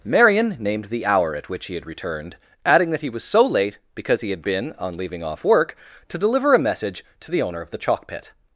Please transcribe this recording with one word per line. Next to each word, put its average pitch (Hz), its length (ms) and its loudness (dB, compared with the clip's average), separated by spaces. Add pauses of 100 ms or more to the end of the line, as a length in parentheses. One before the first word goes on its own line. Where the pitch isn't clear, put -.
Marion 208 560 2
named 107 260 -2
the 107 200 -6
hour 92 300 4
at 73 120 -8
which 92 200 -8
he 92 80 -8
had 82 100 -8
returned; 80 500 -8 (300)
adding, 170 240 6
that 156 120 -4
he 147 80 -6
was 113 140 -6
so 233 220 6
late 104 320 0 (160)
because 113 280 -2
he 101 100 -4
had 90 100 -4
been, 101 380 -2
on 90 180 -6
leaving 85 260 -6
off 78 200 -8
work, 165 340 2 (300)
to - 100 -10
deliver 247 380 2
a 160 100 2
message 101 400 -4 (140)
to - 100 -20
the 160 140 0
owner 85 180 -4
of 82 80 -12
the 110 80 -8
chalk - 300 -2
pit. - 260 -12 (220)